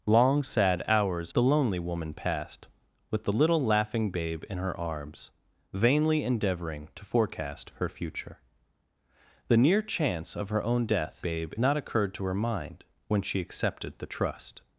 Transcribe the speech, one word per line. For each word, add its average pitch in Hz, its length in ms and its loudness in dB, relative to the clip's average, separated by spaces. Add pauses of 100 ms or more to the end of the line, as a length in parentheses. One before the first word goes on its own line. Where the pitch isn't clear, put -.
Long 127 360 6
sad 95 460 2
hours 95 460 2
the 123 100 2
lonely 131 360 2
woman 85 340 -4
passed, - 560 -6 (420)
with 107 140 -2
the 101 80 0
little 156 280 4
laughing 107 500 0
babe 82 400 -4
in 92 80 -4
her 92 200 -2
arms, 78 520 -6 (420)
vainly 147 500 2
endeavoring 90 720 -2
to - 100 -16
forecast 87 720 -2
her 87 120 -2
future. - 520 -8 (1080)
The 117 80 6
near 175 260 6
chance 98 540 -2
of 101 140 -6
her 107 120 0
own 120 240 0
death 98 400 -2
babe 82 400 -4
not 135 180 2
occurred 107 380 -2
to 101 100 -4
her 92 100 -2
mind 95 480 -4 (240)
when 104 140 2
she - 180 -2
accepted - 600 -4
the - 80 -8
trust. - 560 -6 (160)